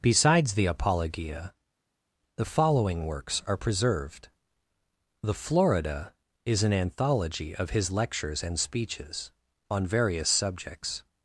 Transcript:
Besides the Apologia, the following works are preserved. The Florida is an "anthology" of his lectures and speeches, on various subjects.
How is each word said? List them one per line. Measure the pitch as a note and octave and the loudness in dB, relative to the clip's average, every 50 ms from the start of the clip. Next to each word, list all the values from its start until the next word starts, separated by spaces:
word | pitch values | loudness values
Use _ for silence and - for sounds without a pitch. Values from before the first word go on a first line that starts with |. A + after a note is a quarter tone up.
Besides | - A#2+ A2 - - D3+ D#3+ E3+ D3+ A#2 G2 | 4 4 4 6 6 6 6 6 4 2 2
the | G#2+ G2 | 2 2
Apologia, | F2 E2+ - - G#2 F#2 E2+ E2 D#2+ - - E2 D#2 D#2 D#2 F2 F#2 _ _ _ _ _ _ _ _ _ _ _ _ _ _ _ _ _ | 2 0 0 0 2 2 2 0 -2 -4 -6 -8 -8 -8 -10 -10 -12 _ _ _ _ _ _ _ _ _ _ _ _ _ _ _ _ _
the | - A2+ - | -4 -4 0
following | - - D#3 D#3 D3+ B2+ G#2+ F#2+ F2 E2 D#2+ | 2 2 4 4 4 2 2 2 0 -2 -2
works | D#2+ D2+ C#2+ - - - - - | -4 -6 -6 -6 -6 -6 -6 -2
are | - G2 | -2 -4
preserved. | - - A#2 G#2 F2+ A#2 B2 G2+ D#2 C#2+ D2 - - - - _ _ _ _ _ _ _ _ _ _ _ _ _ _ _ _ _ _ | -2 0 -2 0 2 2 2 2 0 -4 -8 -12 -18 -20 -20 _ _ _ _ _ _ _ _ _ _ _ _ _ _ _ _ _ _
The | - G#2+ G2+ | -4 -4 -4
Florida | - - - D3 F3 F#3+ F3 A2 F2 D#2 D#2 D2 C#2+ - - _ _ _ _ _ _ _ | -4 -2 0 2 4 4 4 4 2 0 -2 -4 -4 -8 -12 _ _ _ _ _ _ _
is | A#2+ A2+ G2 G#2+ | -2 0 2 2
an | G#2+ G#2 | 2 2
"anthology" | F#2+ F2+ F2 - - B2+ C#3+ C#3+ A2+ F2 D#2+ - - D#2+ D2+ - | 2 0 0 -2 -2 0 2 2 2 0 -2 -4 -6 -8 -8 -4
of | - F#2+ - | -6 -4 0
his | - A2 F#2+ F2 | 0 0 0 0
lectures | F#2+ G#2 A#2+ - - - - D2+ D2+ - | 0 0 0 -2 -2 -6 -6 -4 -4 -4
and | - F2 E2+ E2 | -4 -4 -2 -4
speeches, | - - - A#2 A#2 - - - - D2 - - - - _ _ _ _ _ _ _ _ | -4 -2 -2 -4 -4 -4 -6 -12 -10 -12 -10 -12 -12 -12 _ _ _ _ _ _ _ _
on | G#2 G2 F#2+ | -2 -2 0
various | F2 G#2+ A#2 A#2+ G#2 E2+ E2 D#2 - | 2 2 2 2 2 0 0 0 0
subjects. | - - G#2 G2 F#2 F2 - - - _ - - - - - _ _ _ | 0 2 0 -2 -4 -6 -12 -14 -14 _ -10 -10 -10 -10 -12 _ _ _